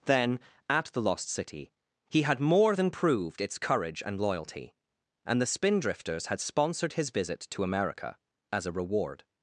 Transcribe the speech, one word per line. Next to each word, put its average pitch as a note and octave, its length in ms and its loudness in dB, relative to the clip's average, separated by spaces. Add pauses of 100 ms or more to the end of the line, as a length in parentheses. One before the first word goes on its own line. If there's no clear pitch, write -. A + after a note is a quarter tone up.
Then, B2+ 340 4 (300)
at D#3 240 0
the B2 80 0
Lost F#2+ 280 0
City, D2+ 420 -8 (380)
he D#3 140 2
had C#3 160 0
more F#3+ 360 4
than F#3 180 2
proved G#2 500 0
its - 180 -4
courage E2+ 460 -2
and G2+ 140 -4
loyalty, F2 540 -2 (520)
and A#2+ 160 2
the B2 60 2
Spindrifters A#2+ 800 0
had G2 140 -4
sponsored D#3+ 520 0
his C#3 180 -2
visit F2+ 400 -2
to - 120 -2
America F#2 540 -2 (340)
as G2 140 -2
a F2+ 60 -2
reward. F2+ 520 -2 (200)